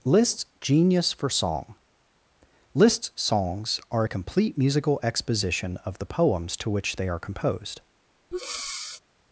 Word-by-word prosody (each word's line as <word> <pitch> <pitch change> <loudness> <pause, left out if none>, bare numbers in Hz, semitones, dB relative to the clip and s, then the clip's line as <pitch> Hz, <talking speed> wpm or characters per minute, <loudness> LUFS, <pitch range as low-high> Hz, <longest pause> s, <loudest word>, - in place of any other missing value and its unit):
Liszt's 220 - +4
Genius 175 +4 +4
for 140 - -3
Song. 80 - -1 1.0
Liszt's 225 +2 +5
songs 105 +1 0
are 115 -1 +1
a 110 - 0
complete 160 - -1
musical 145 +2 +2
exposition 95 -6 -1
of 95 - -8
the - - -7
poems 95 - +1
to 110 - -5
which 100 -1 -2
they 95 -1 -3
are 85 -1 -4
composed. 100 -1 -5
115 Hz, 120 wpm, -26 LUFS, -, 1.0 s, Liszt's